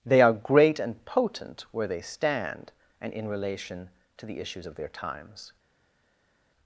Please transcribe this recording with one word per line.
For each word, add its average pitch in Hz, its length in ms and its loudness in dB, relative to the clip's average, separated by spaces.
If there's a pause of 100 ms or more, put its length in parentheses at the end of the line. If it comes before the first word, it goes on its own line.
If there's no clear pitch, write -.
They 127 160 8
are 117 120 8
great 147 460 6
and 113 260 -6
potent - 640 -4
where 107 160 -4
they 87 140 -6
stand 127 720 -6 (280)
and 110 140 -10
in 107 140 -8
relation 98 640 -8 (280)
to - 80 -16
the 95 140 -10
issues 85 280 -12
of 78 100 -14
their 76 140 -10
times. 85 640 -12 (1120)